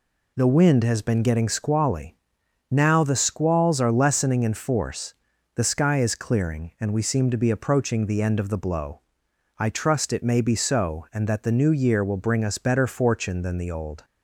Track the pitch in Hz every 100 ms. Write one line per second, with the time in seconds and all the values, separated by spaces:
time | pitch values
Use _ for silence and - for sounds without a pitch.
0 | _ _ _ - 127 143 180 131 117 113
1 | 110 113 113 117 113 - - 151 147 82
2 | 71 _ _ _ _ _ _ 135 151 160
3 | 147 131 - - 156 170 170 139 120 117
4 | 143 - 135 123 113 107 - 120 67 -
5 | - _ _ _ _ - 113 - 143 143
6 | 120 - - 117 85 78 85 _ 107 107
7 | 104 135 131 117 117 104 - 143 - 113
8 | 104 104 107 107 101 104 92 85 73 73
9 | _ _ _ _ _ _ 110 - 160 151
10 | - 117 117 120 117 113 - 131 87 80
11 | - 107 107 107 113 117 151 151 127 107
12 | 98 101 113 113 107 - 123 127 127 -
13 | 123 110 - 90 90 90 87 82 78 76
14 | _ _